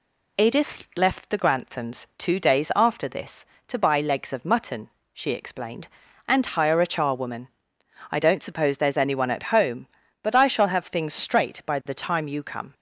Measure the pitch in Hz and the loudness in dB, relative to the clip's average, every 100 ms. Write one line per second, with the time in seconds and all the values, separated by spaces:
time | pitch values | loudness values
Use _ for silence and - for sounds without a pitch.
0 | _ _ _ - 220 269 294 - - - | _ _ _ 2 4 4 -2 -6 -12 0
1 | 185 - - - 165 131 - - 117 131 | 0 0 -6 0 2 2 -4 -8 -8 -8
2 | - - - 185 160 135 156 180 233 - | -14 -6 -2 2 2 2 2 2 2 2
3 | 135 - - - - _ - 226 170 147 | -6 -6 -10 -12 -14 _ -8 0 2 2
4 | 151 139 - 131 160 233 - 117 107 _ | 2 -2 -2 -6 0 0 0 -8 -10 _
5 | _ - 151 123 - - 117 117 - _ | _ -6 -4 -4 -6 -10 -10 -10 -16 _
6 | _ _ - 269 247 - 156 165 175 - | _ _ 0 0 2 2 2 4 2 2
7 | 147 127 123 120 123 _ _ _ _ _ | 0 0 -4 -6 -12 _ _ _ _ _
8 | - 151 156 190 - 165 147 139 143 143 | -6 2 4 2 -2 0 0 2 0 2
9 | 139 135 127 120 - 226 156 120 135 _ | 0 0 -2 -2 2 2 2 -4 -14 _
10 | _ _ 214 254 269 - 202 180 - 175 | _ _ 0 4 4 4 2 2 -2 -4
11 | 156 - - 226 139 - - 143 - 135 | -2 -4 2 2 2 -6 -4 -4 -4 -8
12 | - 170 151 147 147 - - _ | -2 -2 -2 -6 -8 -10 -12 _